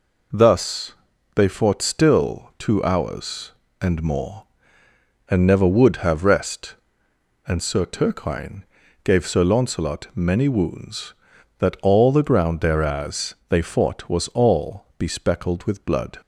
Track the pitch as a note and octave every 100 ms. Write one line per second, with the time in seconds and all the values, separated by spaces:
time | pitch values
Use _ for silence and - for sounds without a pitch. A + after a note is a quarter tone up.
0 | _ _ _ G#2 A2+ F2+ - - - _
1 | _ _ _ - G2 - G#2+ F#2+ - -
2 | D#3 G#2+ C2 A1 - _ - G2+ E2 F#2
3 | G#1+ G1+ - - - _ _ _ F#2 D#2+
4 | D#2+ C#2 B1+ G#2 _ _ _ _ _ _
5 | _ _ _ F#2+ F2+ F#2+ F#2 G2+ B2+ E2+
6 | F2 D#2+ G2 F2+ - - - - _ _
7 | _ _ _ _ - F2 - G#2 F2 -
8 | F#3 - - D2 - G2+ - _ _ _
9 | - F#2 - F#2+ F2+ A2+ B2+ - D2+ D2
10 | - - F2 G2 C#3 A2+ D#2+ - - -
11 | - _ _ _ _ _ F#2 - G2 G2+
12 | B2 D3 D3 A2+ E2 E2 E2 D#2 D2+ C#2+
13 | D2 - - - _ F2 E2 - E2 -
14 | - E2+ - B2 A#2+ E2 C#2 - _ _
15 | E2+ - - F2 F#2 F2 - G2 - C#2
16 | A#1+ -